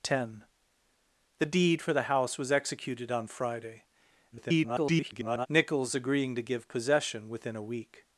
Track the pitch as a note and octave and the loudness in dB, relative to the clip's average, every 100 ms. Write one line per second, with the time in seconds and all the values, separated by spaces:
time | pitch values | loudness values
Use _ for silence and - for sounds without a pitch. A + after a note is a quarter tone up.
0 | - C3+ A2+ A2 - _ _ _ _ _ | 2 0 0 -10 -20 _ _ _ _ _
1 | _ _ _ _ D3+ F3+ F3 E3 - C#3+ | _ _ _ _ 2 4 6 4 2 0
2 | A#2 C3+ B2+ - C3 C#3 C3+ C3+ - A#2 | 4 2 2 -2 2 2 2 -8 -6 -8
3 | A#2+ A#2+ B2 - A#2+ A#2 A2+ A2 _ _ | -2 -4 -4 -4 -4 -4 -10 -16 _ _
4 | _ _ _ A2+ - D#3+ C3 B2 D3 E3 | _ _ _ -12 2 2 2 0 2 2
5 | - - G#2+ A#2 A#2+ D#3 D#3+ D3 B2+ C3+ | 0 -6 -2 -2 2 2 2 0 0 -2
6 | B2+ C#3+ C3 B2 A#2 B2 - C3 A#2 D3 | 0 0 0 -4 -4 -6 -4 -4 2 2
7 | - A2+ A2 A2+ A#2+ A2 G#2+ A#2 G#2+ - | 2 -8 -10 -8 -8 -8 -6 -8 -8 -20
8 | _ | _